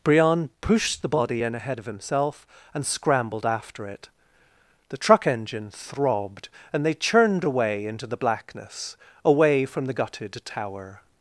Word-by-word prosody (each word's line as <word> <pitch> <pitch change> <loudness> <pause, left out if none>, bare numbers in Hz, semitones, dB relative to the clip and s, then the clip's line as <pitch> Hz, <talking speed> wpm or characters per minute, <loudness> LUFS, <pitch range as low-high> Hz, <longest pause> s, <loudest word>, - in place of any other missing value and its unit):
Brion 160 0 +5
pushed 220 +1 +2
the - - -2
body 120 -5 0
in 115 0 -2
ahead 130 +2 -6
of 115 - -13
himself 140 +7 -3 0.3
and 145 -3 -5
scrambled 120 -8 0
after 115 -1 -4
it. 100 0 -14 0.8
The - - -9
truck 220 -4 +6
engine 110 -6 -3
throbbed 100 -9 -3 0.2
and 155 -1 -1
they 160 0 +2
churned 205 +2 +4
away 110 -7 0
into 110 +1 -8
the - - -6
blackness, - - -5 0.3
away 145 -3 +5
from 135 0 -5
the 135 - -4
gutted 130 - -6
tower. 95 -1 -9
130 Hz, 150 wpm, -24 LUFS, 110-150 Hz, 0.8 s, truck